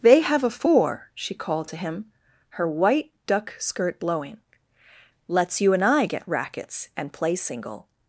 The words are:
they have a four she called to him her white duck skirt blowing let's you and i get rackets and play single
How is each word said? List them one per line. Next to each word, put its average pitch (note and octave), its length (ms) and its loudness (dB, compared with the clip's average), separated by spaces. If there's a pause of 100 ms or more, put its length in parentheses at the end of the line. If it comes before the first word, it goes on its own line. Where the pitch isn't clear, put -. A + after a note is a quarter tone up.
they B3+ 200 8
have D4 220 0
a A#3+ 60 0
four A3+ 640 2
she - 200 -10
called D#3+ 360 -6
to D#3+ 100 -12
him F3 280 -6 (460)
her E3+ 160 -4
white F#3+ 440 0 (140)
duck G#3 320 -2
skirt - 420 -6
blowing D#3+ 380 -4 (920)
let's F3 320 0
you G3 140 4
and F#3 100 2
i B3+ 220 4
get - 240 -4
rackets - 720 -6
and C#3+ 160 -8
play E3 220 -2
single A#2 520 -12 (220)